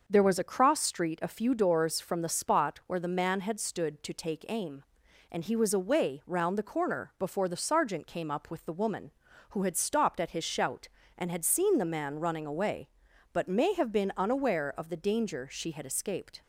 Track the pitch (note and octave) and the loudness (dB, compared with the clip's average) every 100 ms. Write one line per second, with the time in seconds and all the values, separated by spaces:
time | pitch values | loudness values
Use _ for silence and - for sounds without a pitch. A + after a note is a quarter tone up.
0 | _ G3+ G3 F3+ F3 - C4 D4+ - - | _ 6 6 4 -2 4 4 6 -2 -2
1 | E3+ D#3+ F3 - A3+ A#3 F#3+ D#3+ D#3+ - | -4 -2 -6 -2 0 4 4 4 2 -2
2 | - F3 E3 - - F#3+ D3 - - F3+ | -2 -2 0 -2 2 4 4 -2 -6 -4
3 | F3 F3+ F#3 G3 F#3+ G#3+ - - D#3+ D3+ | 0 0 2 0 -2 -4 -4 -2 -2 -4
4 | - F3 E3+ D#3 - A3+ E3+ C#3 - _ | -10 -6 -6 -6 -6 -6 -6 -10 -18 _
5 | _ - _ E3+ E3 A3+ G#3+ G3 F#3 D#4 | _ -20 _ -8 -2 2 4 2 2 2
6 | F3+ C#3 - F3 E3+ G3+ G3+ D#4+ F4 D3 | 2 -2 -4 0 2 0 -2 -2 -2 -2
7 | - _ F#3 - F#3 F3 - D#4 C4+ E3+ | -6 _ -4 -2 -2 -2 0 2 2 -4
8 | - F3 D#3+ D3 - F3+ - D#3+ A3 D3+ | -6 -8 -4 -6 -6 -10 -8 -2 -2 -2
9 | A2 _ _ - - G3+ F#3 E3 - D4 | -8 _ _ -20 -8 -2 0 0 0 2
10 | A#3+ - E3 E3+ - - E3+ A#2+ - _ | 2 2 -2 -2 -4 0 0 -2 -14 _
11 | - - F#3 F3 - - G4+ E4+ E3 D#3+ | -20 -8 -4 -2 0 2 4 4 2 -2
12 | C#3+ D3+ E3+ D#3+ D3+ D3+ G3+ F#2 - _ | -4 -2 -2 -2 -4 -2 -2 -4 -12 _
13 | _ _ _ F3 D#3 F#3+ F4 F4+ C4 G#3 | _ _ _ -4 0 2 2 2 0 0
14 | G3 - F#3+ C4+ C4+ E3+ C#3+ - E3 E3+ | 0 0 0 2 2 0 -2 -6 -8 -4
15 | G3+ A3+ G#3 D#3 C3+ - E3 D#3 E3 - | 0 0 -2 -4 -8 -8 -8 -8 -6 -6
16 | - E3+ - - | -4 -6 -8 -20